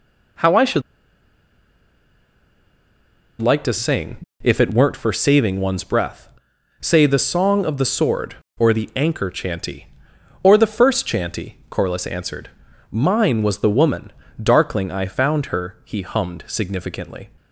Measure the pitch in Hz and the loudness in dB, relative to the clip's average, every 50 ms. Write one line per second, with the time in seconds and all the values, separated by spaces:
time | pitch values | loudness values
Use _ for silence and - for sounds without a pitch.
0 | _ _ _ _ _ _ _ - - 165 175 220 269 - - 151 - _ _ _ | _ _ _ _ _ _ _ 0 2 4 4 4 2 2 0 -4 -4 _ _ _
1 | _ _ _ _ _ _ _ _ _ _ _ _ _ _ _ _ _ _ _ _ | _ _ _ _ _ _ _ _ _ _ _ _ _ _ _ _ _ _ _ _
2 | _ _ _ _ _ _ _ _ _ _ _ _ _ _ _ _ _ _ _ _ | _ _ _ _ _ _ _ _ _ _ _ _ _ _ _ _ _ _ _ _
3 | _ _ _ _ _ _ _ - 113 117 139 151 - - - - - - 139 98 | _ _ _ _ _ _ _ -2 2 2 2 2 2 -2 -2 -2 -2 -2 -2 -2
4 | 78 - - - - _ _ _ - 120 110 - 127 127 113 113 139 139 - - | -2 -6 -12 -14 -16 _ _ _ 2 2 4 4 2 2 4 2 2 2 0 -2
5 | - 113 101 - - 143 143 147 120 101 95 95 95 95 95 92 - _ - 117 | -4 -4 -2 0 0 2 2 4 2 0 -2 -2 -2 -2 -2 -4 -4 _ -2 -2
6 | 95 - - - - _ _ _ _ _ _ _ _ _ _ _ - - - 160 | -2 -2 -8 -16 -20 _ _ _ _ _ _ _ _ _ _ _ -2 2 4 4
7 | 151 139 139 135 - - - 175 190 202 202 202 190 - 139 131 135 - - - | 4 4 2 0 0 0 0 0 0 2 0 0 -2 -2 -2 -2 -2 -2 0 0
8 | 160 131 101 - - - - - _ _ _ - 117 113 110 113 110 - _ 120 | 0 0 0 -2 -4 -10 -12 -20 _ _ _ 2 2 2 2 2 -2 -4 _ -2
9 | 143 165 160 - 101 92 - - - 92 85 85 - - 71 71 - - - - | -2 -2 -2 -2 -6 -6 -6 -6 -6 -6 -6 -6 -8 -10 -12 -14 -18 -20 -20 -20
10 | - - _ _ _ _ - - - 190 208 208 220 214 - - 240 269 247 - | -20 -20 _ _ _ _ -20 2 6 6 6 6 4 0 4 4 4 4 4 0
11 | - - - 101 87 85 - - 85 - - _ - _ - - 101 92 90 92 | -4 -2 -4 -2 -2 -4 -6 -8 -10 -12 -16 _ -20 _ -2 -2 0 0 -2 -4
12 | - - - 90 90 - - 78 - - - _ - - - - _ _ - 110 | -4 -6 -6 -6 -6 -8 -10 -10 -14 -16 -20 _ -20 -20 -20 -20 _ _ -2 0
13 | 131 175 202 233 226 160 120 110 104 104 95 - - 104 104 117 160 156 98 85 | 0 0 2 2 2 2 2 2 0 0 0 2 0 2 4 4 2 2 0 -4
14 | 95 - - - - - - - 110 117 117 147 160 - - 107 95 87 85 98 | -8 -16 -20 -20 -20 -20 -14 -4 2 4 4 4 4 2 -2 -4 -4 -2 -4 -4
15 | 95 95 - - 131 143 156 151 139 - - 90 90 90 - _ _ _ - 104 | -4 -4 -2 -2 -2 0 0 -2 -2 -2 -4 -6 -6 -8 -12 _ _ _ -8 -6
16 | 90 - - 113 92 90 87 - - - - - 104 90 98 92 - 90 - - | -6 -4 -2 -2 -2 -2 -6 -10 -12 -8 -6 -4 -4 -4 -4 -6 -6 -8 -8 -8
17 | 87 80 - 90 - - - _ _ _ | -12 -12 -12 -16 -16 -18 -20 _ _ _